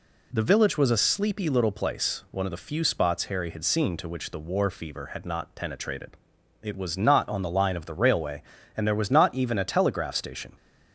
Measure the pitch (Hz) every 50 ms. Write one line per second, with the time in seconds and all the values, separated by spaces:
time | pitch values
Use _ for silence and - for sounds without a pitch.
0 | _ _ _ _ _ _ - 113 110 123 196 226 226 196 - - 143 120 117 107
1 | - - - - 202 214 196 - 185 156 139 123 117 107 101 - 98 76 62 -
2 | - - - - - _ - 95 95 95 85 - - - 147 160 160 - - -
3 | 95 87 87 - - - 101 92 87 85 - 82 76 - - 165 151 101 87 80
4 | - 82 85 82 - - - 80 78 82 90 101 101 98 - - 85 78 71 73
5 | 69 - - 98 - 87 82 82 - - _ - - 80 71 - - - 69 69
6 | - - - _ _ _ _ _ _ _ _ _ - 107 95 92 95 85 82 92
7 | 104 131 147 127 - - 110 98 92 85 87 95 98 95 92 85 80 85 78 80
8 | 113 131 110 85 78 73 73 71 - - - - - _ _ - 104 107 104 104
9 | 104 98 127 147 175 - - 131 127 117 117 101 92 - - 180 196 139 95 90
10 | 80 69 - - - - 65 - - - - _ _ _ _ _ _ _